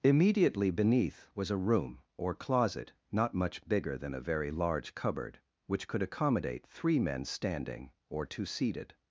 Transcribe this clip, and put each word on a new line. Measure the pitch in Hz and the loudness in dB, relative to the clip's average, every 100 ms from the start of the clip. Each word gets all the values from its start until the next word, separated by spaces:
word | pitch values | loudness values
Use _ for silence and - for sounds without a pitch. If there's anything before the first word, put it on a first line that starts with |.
Immediately | 139 143 190 208 165 101 98 | 6 6 6 6 2 4 0
beneath | 90 104 123 85 - - | 4 4 4 2 -4 -12
was | 101 95 | -6 -2
a | 98 | 0
room, | 95 110 65 - _ - | 2 2 0 -10 _ -6
or | 90 | -4
closet, | 85 - 127 113 - 58 _ _ | -4 0 2 2 0 -12 _ _
not | 104 117 | 0 0
much | 90 90 - - | 0 -2 -4 -2
bigger | 101 78 67 | 0 0 -4
than | 69 | -6
a | 65 | -6
very | 65 78 73 | -2 -2 -2
large | 80 85 76 - | -2 0 0 -4
cupboard, | - 113 73 57 - _ _ - | -6 -4 -4 -8 -12 _ _ -4
which | 95 - | -4 -2
could | 107 | -4
accommodate | 95 - 147 110 76 62 | -4 -2 0 2 0 -6
three | _ - 165 151 | _ -4 0 2
men | 85 65 | 2 -2
standing, | 67 - 98 80 60 58 67 _ _ | -6 -4 -4 -2 -6 -8 -14 _ _
or | 76 | -6
two | 73 - | -6 -6
seated. | 101 - 123 73 - - _ | -6 -4 -4 -4 -12 -18 _